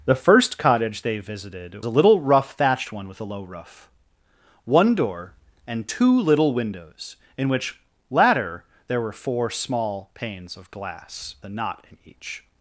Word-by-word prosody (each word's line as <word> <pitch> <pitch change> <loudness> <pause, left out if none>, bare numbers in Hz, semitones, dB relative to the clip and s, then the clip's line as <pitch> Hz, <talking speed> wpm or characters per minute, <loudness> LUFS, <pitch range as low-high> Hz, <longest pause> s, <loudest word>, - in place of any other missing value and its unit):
The 130 - +4
first 190 - +5
cottage 115 -7 +1
they 110 -2 -3
visited 100 -1 -13
a 120 - -4
little 195 - +6
rough 135 -2 +2
thatched 130 -3 0
one 100 -2 -11
with 95 +3 -16
a - - -7
low 100 -1 -10
roof; 90 -3 -18 0.8
one 170 - +4
door, 90 - -4 0.3
and 115 -2 -7
two 250 - +3
little 150 - +3
windows, 100 -9 -8 0.2
in 135 0 -2
which 130 -1 -4 0.3
latter - - +2 0.2
there 125 -1 -2
were 110 -2 -6
four 120 +1 -4
small 105 -6 -5
panes 95 -6 -11
of - - -23
glass, - - -12
a 100 - -15
knot 110 +3 -7
in - - -25
each. - - -13
115 Hz, 160 wpm, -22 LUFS, 100-135 Hz, 0.8 s, little